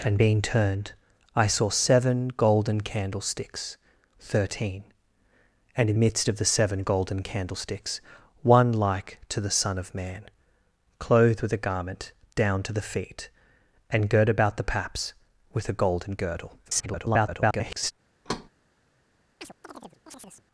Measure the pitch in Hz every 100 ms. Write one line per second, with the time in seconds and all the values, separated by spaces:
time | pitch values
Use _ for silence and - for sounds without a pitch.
0 | - 101 110 107 - 117 101 98 104 -
1 | _ _ _ - 107 - 107 - - 127
2 | 127 123 127 - 113 107 110 107 101 107
3 | 95 101 - - - - - - _ _
4 | _ _ - 110 95 - 107 95 - _
5 | _ _ _ _ _ _ _ - 110 107
6 | 113 - - 107 104 - 104 98 95 95
7 | 92 98 92 101 90 92 - 98 - -
8 | - - _ _ 120 123 123 113 101 95
9 | - - - - 101 - 104 92 90 95
10 | 92 95 - _ _ _ _ _ _ _
11 | - 120 117 110 107 107 101 92 90 92
12 | - _ _ - 104 95 98 107 - 101
13 | 92 - - _ _ _ _ _ _ 113
14 | 104 110 110 113 104 - - 107 90 -
15 | - - _ _ _ 117 - 101 98 87
16 | - 98 90 82 - - - - - 101
17 | 113 107 107 - 110 104 - - - _
18 | _ _ - - - _ _ _ _ _
19 | _ _ _ _ - - - 269 190 _
20 | 320 269 196 - _